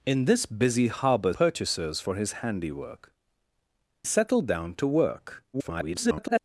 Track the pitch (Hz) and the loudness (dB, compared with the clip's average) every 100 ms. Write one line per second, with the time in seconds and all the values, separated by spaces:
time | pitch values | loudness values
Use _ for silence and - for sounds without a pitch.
0 | - 135 131 240 - 107 123 120 120 - | 0 0 4 2 0 0 2 4 2 2
1 | 135 120 95 - 170 - 95 - 80 80 | 2 4 2 2 2 2 -4 -2 -4 -4
2 | - 95 104 - 120 98 82 69 117 110 | -4 -2 -4 -4 -4 -4 -6 -8 -10 -14
3 | - _ _ _ _ _ _ _ _ _ | -20 _ _ _ _ _ _ _ _ _
4 | - - 220 247 131 85 85 87 139 151 | 0 0 2 2 2 -2 -2 -2 0 2
5 | 117 - - - _ 131 - 170 156 175 | 2 -2 -14 -18 _ -6 -6 -6 -6 -2
6 | 233 156 - 226 | -2 -2 -2 0